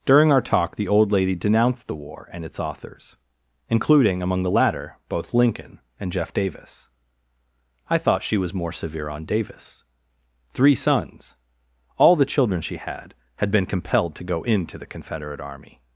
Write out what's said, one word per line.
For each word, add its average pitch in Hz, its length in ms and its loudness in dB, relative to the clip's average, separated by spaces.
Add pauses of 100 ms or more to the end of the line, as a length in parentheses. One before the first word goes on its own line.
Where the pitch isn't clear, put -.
During 151 280 6
our 135 100 4
talk 87 340 0
the 101 120 -2
old 104 240 4
lady 95 240 2
denounced 113 520 0
the - 80 -6
war 76 380 -14
and 85 100 -8
its 80 160 -10
authors, - 580 -10 (520)
including 113 520 4
among 92 200 0
the 90 100 0
latter 92 460 0 (120)
both 85 240 -4
Lincoln 120 460 0 (200)
and 92 120 -6
Jeff 87 220 -4
Davis. - 560 -6 (1000)
I 165 120 0
thought 101 240 0
she - 140 0
was 90 160 0
more 87 180 -4
severe 78 380 -6
on 76 160 -8
Davis. - 580 -6 (680)
Three 135 260 4
sons - 600 -4 (640)
all 170 180 6
the 147 100 2
children 104 360 0
she 82 160 -8
had - 360 -12 (220)
had 101 160 -2
been 98 160 2
compelled 90 480 -2
to - 80 -12
go 92 180 -4
into 92 380 -2
the 80 80 -12
Confederate 73 520 -10
army. 69 420 -14 (140)